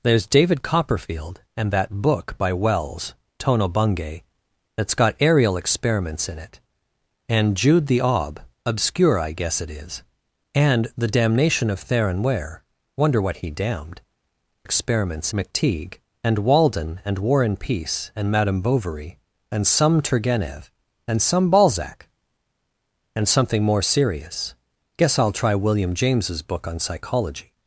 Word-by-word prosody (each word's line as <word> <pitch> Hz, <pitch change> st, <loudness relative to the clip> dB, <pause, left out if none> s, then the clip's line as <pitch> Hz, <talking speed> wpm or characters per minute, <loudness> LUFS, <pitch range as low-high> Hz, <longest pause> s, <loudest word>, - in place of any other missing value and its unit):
There's 115 Hz, -4 st, +3 dB
David 145 Hz, -, +4 dB
Copperfield, 95 Hz, -, -3 dB
and 110 Hz, -2 st, -2 dB
that 100 Hz, +1 st, -1 dB
book 130 Hz, +9 st, -1 dB
by 95 Hz, -2 st, 0 dB
Wells, 105 Hz, +4 st, -2 dB, 0.2 s
Tono 115 Hz, -7 st, +1 dB
Bungay, 85 Hz, -5 st, -2 dB, 0.5 s
that's -, -, -1 dB
got -, -, +3 dB
aerial 140 Hz, -, +4 dB
experiments 90 Hz, -, -1 dB
in 80 Hz, -, -10 dB
it, 80 Hz, -, -17 dB, 0.7 s
and 105 Hz, -3 st, +2 dB
Jude 145 Hz, -, +4 dB
the 125 Hz, -3 st, +2 dB
Ob, 100 Hz, -, -1 dB, 0.3 s
Obscure, 130 Hz, -, +2 dB
I 80 Hz, -1 st, -4 dB
guess 85 Hz, +1 st, -3 dB
it 85 Hz, -, -8 dB
is, 75 Hz, 0 st, -11 dB, 0.5 s
and 135 Hz, -5 st, +3 dB
The 120 Hz, -1 st, -1 dB
Damnation 115 Hz, +3 st, +2 dB
of 100 Hz, -2 st, -3 dB
Theron 105 Hz, -6 st, -1 dB
Ware 130 Hz, -3 st, -3 dB, 0.3 s
(wonder 145 Hz, -6 st, +2 dB
what 95 Hz, -2 st, -5 dB
he 85 Hz, -, -7 dB
damned), 85 Hz, -1 st, -6 dB, 0.6 s
experiments 95 Hz, -9 st, -1 dB
McTeague, -, -, -2 dB, 0.3 s
and 115 Hz, -2 st, +1 dB
Walden, 105 Hz, -, +2 dB
and 100 Hz, -1 st, -3 dB
War 130 Hz, +7 st, +2 dB
and 105 Hz, -5 st, 0 dB
Peace, 80 Hz, -4 st, -4 dB
and 105 Hz, -1 st, -3 dB
Madame 105 Hz, -3 st, +1 dB
Bovary, 90 Hz, -, -3 dB, 0.3 s
and 105 Hz, -2 st, -2 dB
some 155 Hz, +5 st, +5 dB
Turgenev 115 Hz, -, -2 dB, 0.4 s
and 115 Hz, -2 st, +1 dB
some 180 Hz, -, +3 dB
Balzac. 195 Hz, -3 st, +3 dB, 1.1 s
And 105 Hz, -1 st, -1 dB
something 110 Hz, -1 st, +3 dB
more 105 Hz, -1 st, +2 dB
serious. 95 Hz, -, -1 dB, 0.4 s
Guess 165 Hz, -6 st, +3 dB
I'll 105 Hz, -, +3 dB
try 105 Hz, +1 st, 0 dB
William 100 Hz, -3 st, 0 dB
James's 90 Hz, -7 st, 0 dB
book 85 Hz, +1 st, -7 dB
on 85 Hz, 0 st, -8 dB
psychology." -, -, -4 dB
105 Hz, 140 wpm, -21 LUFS, 90-125 Hz, 1.1 s, some